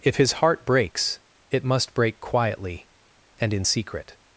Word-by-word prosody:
If 140 -4 +2
his 135 -4 +5
heart 165 +1 +2
breaks, 125 -10 +1 0.3
it 135 - -1
must 130 -2 0
break 115 -2 0
quietly, 105 -7 -3 0.5
and 110 -2 -1
in 95 -2 -2
secret. - - -2
120 Hz, 150 wpm, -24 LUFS, 105-130 Hz, 0.5 s, his